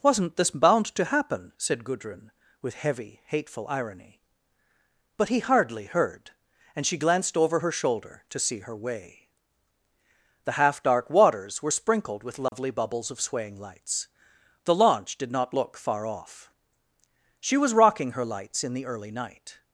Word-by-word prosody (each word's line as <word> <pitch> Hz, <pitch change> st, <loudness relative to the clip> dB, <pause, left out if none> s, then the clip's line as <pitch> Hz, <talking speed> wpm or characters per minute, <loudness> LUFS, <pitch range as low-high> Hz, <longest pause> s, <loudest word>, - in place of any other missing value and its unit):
"Wasn't 215 Hz, -, +3 dB
this 180 Hz, -1 st, +3 dB
bound 210 Hz, +7 st, +6 dB
to -, -, -1 dB
happen?" 295 Hz, +1 st, -2 dB
said -, -, -1 dB
Gudrun, -, -, -9 dB, 0.3 s
with -, -, -7 dB
heavy 120 Hz, -8 st, -5 dB
hateful 150 Hz, -1 st, -6 dB
irony. 120 Hz, -10 st, -7 dB, 1.0 s
But 210 Hz, -, +2 dB
he 245 Hz, +1 st, +1 dB
hardly 185 Hz, -, +2 dB
heard, -, -, -2 dB, 0.4 s
and 145 Hz, -, -2 dB
she 175 Hz, -, +1 dB
glanced 175 Hz, +4 st, +2 dB
over 160 Hz, 0 st, +3 dB
her 170 Hz, +1 st, -1 dB
shoulder -, -, -3 dB
to -, -, -8 dB
see -, -, 0 dB
her 115 Hz, -2 st, -12 dB
way. 110 Hz, -5 st, -10 dB, 1.2 s
The -, -, -2 dB
half 145 Hz, 0 st, +3 dB
dark 125 Hz, -1 st, +2 dB
waters 150 Hz, -, +5 dB
were 155 Hz, -, -2 dB
sprinkled 155 Hz, -, 0 dB
with 125 Hz, +3 st, -10 dB
lovely 130 Hz, 0 st, -3 dB
bubbles 115 Hz, +1 st, -4 dB
of 125 Hz, -, -11 dB
swaying 105 Hz, -3 st, -4 dB
lights, 100 Hz, -3 st, -5 dB, 0.6 s
the 170 Hz, -, +4 dB
launch 225 Hz, +4 st, +4 dB
did 135 Hz, -3 st, -6 dB
not 125 Hz, -1 st, -2 dB
look 130 Hz, -3 st, -2 dB
far 105 Hz, +1 st, -4 dB
off. 110 Hz, -1 st, -11 dB, 0.9 s
She 270 Hz, -, +1 dB
was 280 Hz, -5 st, +3 dB
rocking 215 Hz, -, +6 dB
her 125 Hz, -1 st, -3 dB
lights 100 Hz, -4 st, -5 dB
in 125 Hz, -, -5 dB
the 130 Hz, +1 st, -6 dB
early 110 Hz, -4 st, -8 dB
night. 120 Hz, -1 st, -11 dB
135 Hz, 160 wpm, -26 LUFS, 115-180 Hz, 1.2 s, bound